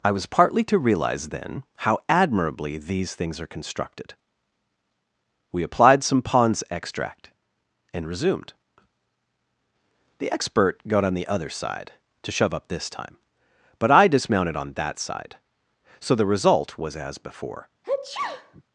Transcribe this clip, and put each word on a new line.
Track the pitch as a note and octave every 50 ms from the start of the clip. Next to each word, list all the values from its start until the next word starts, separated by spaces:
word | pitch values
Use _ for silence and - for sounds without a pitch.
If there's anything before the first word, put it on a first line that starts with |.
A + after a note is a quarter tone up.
| -
I | G2+
was | G2+ G2 F#2
partly | - - - F3 - - A#3 A3+
to | - G#3+ F#3+
realize, | C3 A#2 G#2 E2 C2+ A#1+ B1+ D2 D#2 D#2
then, | - - - - - - - _ _
how | - - - A2+ - _ -
admirably | D#3 F3 F#3+ D#3+ A2+ F#2+ E2 D#2 C2+ D2 D2+ D2+ D2 D#2+
these | D2+ D#2+ G2 F#2 F#2 F2 -
things | - F2 E2 D#2 -
are | E2
constructed. | - - D#2+ D2 - - - C#2 - _ - - - - _ _ _ _ _ _ _ _ _ _ _ _ _ _ _ _ _ _ _ _ _ _ _ _ _ _ _
We | - F2
applied | E2 - - - A#2+ B2+ C3+ C#3 -
some | - C#3 C3 A#2+
Pond's | - - B2+ A#2+ A2+ G#2+ - - _
Extract, | F2 E2+ - - - - B1+ - - _ - - _ _ _ _ _ _ _ _ _ _ _ _ -
and | F2+ D#2+
resumed. | D#2+ F2 F2+ C#3 F#3+ D#3+ - - - _ _ _ _ _ _ _ _ _ _ _ _ _ _ _ _ _ _ _ _ _ _ _ _ _ _ _ _ _ _ _ _ _
The | _ - -
Expert | - - - - _ A2+ G2 F#2 - _ _
got | G#2+ G#2+ G2+ G2
on | F#2+ F#2
the | F2+ F2+
other | - G#2 F#2+ D#2 C#2
side | - - - - G1+ G1+ - - - _ _ _ _ _ -
to | -
shove | - - A2+ F#2+ F2+
up | D2 _
this | _ F2+ D#2 - -
time, | - - - - - _ _ _ _ _ _ _ _ _ _ _ _
but | _ A2+ A#2
I | C#3 E3+ G3+
dismounted | G3 C#3+ B2+ - - A2+ F#2+ F2+ E2+ D#2
on | D2+ C#2 C#2+ C#2
that | - D#2 D2 -
side; | - - - - G1+ G1+ - - _ _ _ _ _ _ _ _ _ _ _ - _
so | - - C3+
the | A2 G#2+
result | F#2+ G#2 G2 A2+ F#3+ E3 E2 D2 - - -
was | D#2 D#2 D2
as | D#2 C#2+ C#2+ D2+ -
before. | _ - - - - B1 - - - _ _ _ _ - C5+ C#5 C#5 B4+ - - C6+ - D5 B4 - _ _ - _ _